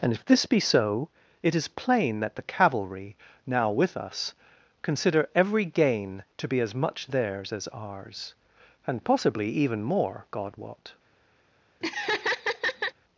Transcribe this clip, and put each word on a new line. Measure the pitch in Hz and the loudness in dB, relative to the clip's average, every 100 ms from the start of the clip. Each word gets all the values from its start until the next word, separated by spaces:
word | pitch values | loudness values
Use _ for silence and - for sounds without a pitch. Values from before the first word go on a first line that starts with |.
And | 117 | 0
if | 110 | 0
this | - 262 | 4 4
be | - 220 | 6 2
so, | - 139 107 107 151 _ _ _ | 4 4 4 -2 -4 _ _ _
it | 165 | 0
is | 165 - | 0 -4
plain | - - 247 143 107 | -6 0 2 2 0
that | 107 - | -4 -6
the | |
cavalry | - - 180 123 95 95 101 - - - - | -12 2 4 4 -4 -8 -12 -18 -20 -16 -2
now | 123 110 | 2 2
with | 104 185 - | 2 0 -2
us | 101 - - - _ _ _ _ | -8 -8 -10 -10 _ _ _ _
consider | - 143 190 156 143 175 | -4 0 2 2 2 2
every | 190 214 180 | 4 2 0
gain | - 147 110 98 95 - - | 2 2 2 -4 -10 -14 -10
to | - | -2
be | 127 | 0
as | 113 | 0
much | 123 151 - - | -2 -4 -4 -4
theirs | 135 110 98 95 | -2 0 -4 -6
as | 104 - | -8 -8
ours, | 120 107 98 104 - - _ _ _ - _ - | -10 -10 -12 -14 -14 -16 _ _ _ -20 _ -6
and | 123 | -4
possibly | - 262 143 110 104 | 2 2 2 0 -2
even | 156 143 110 | 2 0 0
more, | 110 190 101 - - | 0 0 0 -4 -10
God | 113 101 104 | -8 -8 -10
wot! | 107 110 - - _ _ _ _ _ _ _ _ 330 - 831 427 - 480 427 466 415 - 466 _ _ | -14 -14 -18 -20 _ _ _ _ _ _ _ _ -8 -6 -4 -2 -2 -2 -4 -4 -4 -4 -8 _ _